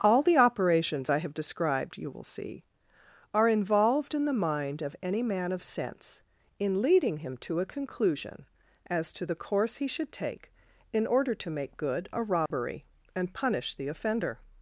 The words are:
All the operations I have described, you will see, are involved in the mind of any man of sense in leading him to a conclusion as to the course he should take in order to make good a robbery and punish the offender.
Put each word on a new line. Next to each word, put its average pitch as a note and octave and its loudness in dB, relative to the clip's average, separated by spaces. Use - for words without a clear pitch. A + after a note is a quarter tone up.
All A#3 6
the F4 6
operations E3+ 4
I D3 4
have D3+ -4
described, D3 -4
you D3+ -8
will A#2 -12
see, - -10
are A3 4
involved A3 4
in D4 2
the D4 0
mind D3+ 0
of D3 -4
any G3 -2
man F#3 -2
of F#3 -4
sense - -8
in G3 0
leading C4+ 4
him C3+ -6
to E3 -2
a F#3 -2
conclusion - -4
as E3 -4
to F3 -6
the D#3+ -2
course G#3 -2
he C#4 -2
should - -6
take - -8
in A3 2
order B3+ 2
to - -8
make D3+ -6
good D3 -2
a A#3 -2
robbery D#3 -2
and F3+ -2
punish G3+ -2
the C3+ -6
offender. E3+ -4